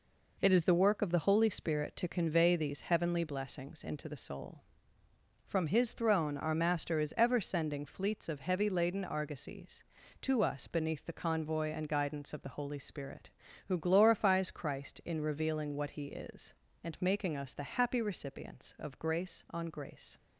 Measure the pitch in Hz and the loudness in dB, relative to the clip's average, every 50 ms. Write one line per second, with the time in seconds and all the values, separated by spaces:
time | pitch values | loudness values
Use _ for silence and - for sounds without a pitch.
0 | _ _ _ _ _ _ _ - - 196 185 180 - - 175 170 190 202 214 - | _ _ _ _ _ _ _ 0 4 6 6 6 6 4 4 6 6 4 4 4
1 | 202 175 170 170 - - 196 220 226 220 - - _ 165 151 151 143 - _ - | 0 2 2 2 4 4 4 6 4 4 2 0 _ 0 0 0 -2 -4 _ -4
2 | - 170 - 180 170 160 151 165 170 175 180 160 156 143 143 - - - 175 165 | -6 -2 0 0 0 2 4 4 6 6 4 2 0 -2 -2 -6 0 0 2 2
3 | 175 175 175 170 170 151 143 135 135 - - - 135 143 156 - - 156 156 143 | 2 0 0 0 -2 -2 -4 -6 -4 -6 -6 -8 -8 -10 -10 -10 -6 -6 -6 -6
4 | - 147 147 135 - - 139 139 139 - - 143 _ _ _ _ _ _ _ _ | -6 -8 -6 -6 -6 -6 -6 -8 -8 -10 -12 -16 _ _ _ _ _ _ _ _
5 | _ _ _ _ _ _ _ _ _ - - 190 175 143 160 233 254 - - - | _ _ _ _ _ _ _ _ _ -2 0 0 2 4 4 2 2 2 0 0
6 | 233 220 208 175 156 151 143 139 - 156 156 160 165 170 180 170 - - 170 156 | 2 4 4 4 2 0 -2 -2 0 0 2 2 2 2 2 0 0 0 0 0
7 | 151 147 - - - 233 247 233 - - - 170 156 151 147 143 147 - - - | 0 0 2 2 2 4 4 0 0 0 0 0 0 0 -2 -4 -6 -8 -6 -2
8 | 190 208 214 _ - - 151 135 - 175 185 180 214 208 190 175 170 175 175 196 | -2 -2 -2 _ -4 -6 -6 -4 0 -2 0 2 2 0 2 2 0 0 0 -2
9 | 196 - 156 151 151 147 143 - - - 53 - - - - - - _ _ - | -4 -2 -2 -4 -2 -4 -6 -8 -8 -10 -10 -12 -14 -14 -16 -18 -18 _ _ -20
10 | - - - - - - 269 240 180 135 131 - - - - 170 156 160 160 - | -20 -20 -14 -6 0 2 4 4 4 2 0 -4 -10 -2 -2 0 0 0 -2 -2
11 | - - - - - 165 160 160 156 156 160 156 156 156 156 156 156 147 151 143 | -6 -10 -10 -4 -2 0 0 0 0 0 0 0 0 0 -2 -4 -2 0 0 0
12 | 143 143 151 147 143 - - 139 - 127 - - 143 143 147 139 - - - 156 | 0 0 -2 -6 -6 -6 -8 -6 -8 -8 -6 -6 -4 -4 -4 -4 -6 -6 -6 -6
13 | 139 135 143 - - - _ _ - - - - - - 185 165 - 175 185 196 | -8 -8 -10 -12 -14 -20 _ _ -20 -20 -20 -20 -4 -2 -2 0 2 4 6 8
14 | 214 226 220 - - 196 185 190 190 - - - - 156 139 139 143 - - - | 8 8 6 6 4 4 4 4 2 -2 -4 -4 -4 -2 -2 -2 -6 -8 -10 -8
15 | _ - 165 156 151 156 147 147 156 156 156 156 151 147 143 143 147 143 - 143 | _ -4 -2 0 0 0 0 0 0 0 0 0 -2 -2 -2 -2 -4 -4 -4 -6
16 | 143 135 - - - - - - - - - _ _ _ _ _ - 170 156 - | -8 -6 -6 -8 -8 -10 -10 -12 -14 -16 -16 _ _ _ _ _ -8 -8 -4 0
17 | 180 185 196 202 - 175 151 139 139 - - - 139 - - - 247 - - 240 | 2 2 2 2 0 -2 -2 -2 -4 -6 -6 -8 -8 -4 0 0 0 2 2 0
18 | 226 208 185 - - 135 _ 143 135 - - 127 - - - - - 127 131 _ | 0 0 -2 -4 -6 -6 _ -8 -10 -10 -10 -12 -14 -14 -10 -8 -8 -8 -8 _
19 | - 160 160 170 185 185 - - - - - 170 165 165 - 156 143 143 - - | -2 -2 -2 -2 -2 -4 -8 -10 -10 -8 -6 -6 -6 -4 -6 -8 -10 -10 -12 -14
20 | - - - - _ _ _ | -14 -16 -16 -16 _ _ _